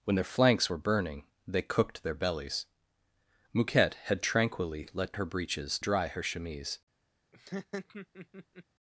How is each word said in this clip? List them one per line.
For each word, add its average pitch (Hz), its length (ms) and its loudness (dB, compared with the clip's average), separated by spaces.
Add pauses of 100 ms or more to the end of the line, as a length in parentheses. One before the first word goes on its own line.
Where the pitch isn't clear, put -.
When 101 120 2
their 92 100 4
flanks 127 460 4
were 85 80 -2
burning 85 480 -2 (200)
they 92 160 0
cooked - 420 0
their 80 100 -2
bellies. 76 500 -2 (880)
Mouquette 117 440 4 (100)
had 98 160 0
tranquilly 85 720 0
let 92 200 -2
her 98 120 -2
breeches 82 520 -4
dry 95 300 0
her 85 140 -6
chemise. 82 580 -6 (2000)